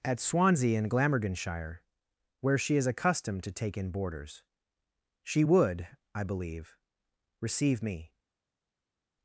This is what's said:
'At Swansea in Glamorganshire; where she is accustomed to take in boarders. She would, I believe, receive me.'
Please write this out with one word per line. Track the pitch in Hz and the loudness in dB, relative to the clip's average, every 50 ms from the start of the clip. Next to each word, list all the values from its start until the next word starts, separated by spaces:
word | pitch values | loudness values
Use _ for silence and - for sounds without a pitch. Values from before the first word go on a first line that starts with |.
| - | -2
'At | 131 127 120 | -2 -4 -2
Swansea | - - - 170 180 190 180 139 123 120 113 | -2 0 2 4 6 6 4 4 4 2 2
in | 110 107 104 | 2 2 2
Glamorganshire; | 123 123 139 147 143 123 104 98 92 - - 95 85 85 82 80 85 - _ _ _ _ _ _ _ _ _ _ _ _ | 2 2 2 2 2 2 0 -2 -2 -4 -4 -6 -6 -6 -6 -8 -10 -14 _ _ _ _ _ _ _ _ _ _ _ _
where | - 135 139 | 0 0 2
she | 131 - - 147 | 2 2 2 2
is | 143 127 | 2 2
accustomed | 127 117 - - 180 170 - - 117 98 92 - | 0 -2 2 0 0 0 0 -4 -4 -6 -4 -6
to | 104 | -8
take | 92 - 113 107 90 | -6 -4 -6 -4 -4
in | 104 95 92 | -4 -6 -4
boarders. | 87 98 98 90 80 73 73 73 - - _ _ _ _ _ _ _ _ _ _ _ _ _ _ _ _ | -2 -4 -4 -4 -4 -8 -10 -12 -16 -20 _ _ _ _ _ _ _ _ _ _ _ _ _ _ _ _
She | _ - - 151 | _ -2 0 2
would, | 156 151 170 185 143 98 87 87 87 - - _ _ _ _ | 4 6 6 6 6 4 0 -4 -8 -12 -14 _ _ _ _
I | 104 104 | -6 -4
believe, | 90 101 92 90 85 80 82 78 - - _ _ _ _ _ _ _ _ _ _ _ _ _ | -2 -2 -4 -4 -6 -6 -8 -10 -14 -20 _ _ _ _ _ _ _ _ _ _ _ _ _
receive | 113 113 - - 147 143 131 107 110 | -6 -6 -2 0 2 2 2 2 -2
me.' | 107 95 82 80 - _ _ _ _ _ _ _ _ _ _ _ _ _ _ _ _ _ _ _ _ _ _ | -4 -6 -6 -12 -18 _ _ _ _ _ _ _ _ _ _ _ _ _ _ _ _ _ _ _ _ _ _